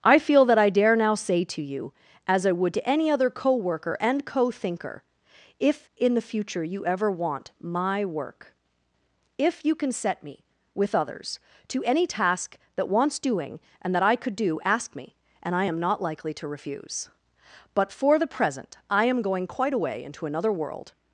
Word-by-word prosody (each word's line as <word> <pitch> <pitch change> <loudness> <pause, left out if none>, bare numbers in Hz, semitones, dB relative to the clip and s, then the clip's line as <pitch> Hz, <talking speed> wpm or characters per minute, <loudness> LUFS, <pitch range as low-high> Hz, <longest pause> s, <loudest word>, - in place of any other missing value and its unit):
I 280 - +10
feel 290 -3 +7
that 235 -2 +6
I 210 -1 +7
dare 205 +3 +6
now 215 -1 +4
say 195 -5 +1
to 160 - -6
you, 140 -1 -8 0.3
as 190 +1 +3
I 195 - +5
would 180 -1 +1
to - - -2
any 310 +3 +3
other 265 -4 +3
co 260 +1 +1
worker 175 -7 -3
and 260 +6 +1
co 250 -2 +1
thinker 185 -6 -7 0.6
if 295 +1 +1
in 245 0 +3
the 230 - +2
future 210 -6 -5
you 195 +5 -6
ever 195 +4 +1
want 170 -7 -4
my 185 +4 -2
work, 155 -8 -8 0.8
if 320 +4 0
you 310 +1 +2
can 290 -3 -2
set 215 -7 -3
me, 145 -2 -15 0.3
with 200 +1 0
others, - - -3 0.3
to 260 - -3
any 310 +9 +3
task 180 - 0 0.2
that - - -2
wants 260 +9 +2
doing 210 - -3 0.2
and 185 - -2
that 175 - +2
I 210 +4 +6
could 250 -3 -6
do 180 -7 -1
ask 210 +4 +1
me, - - -13 0.3
and 175 - -3
I 180 +2 +2
am 170 -4 -2
not 185 +5 0
likely 155 -2 -4
to 155 0 -9
refuse. 145 -1 -8 0.6
"But 195 -1 +1
for 290 +3 +4
the 330 - +1
present 140 - -3
I 205 +1 +4
am 250 0 +2
going 190 -4 -1
quite 265 +8 -2
away 245 - -2
into 145 +2 -13
another 160 +8 -1
world. 155 -7 -7
200 Hz, 195 wpm, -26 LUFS, 175-250 Hz, 0.8 s, I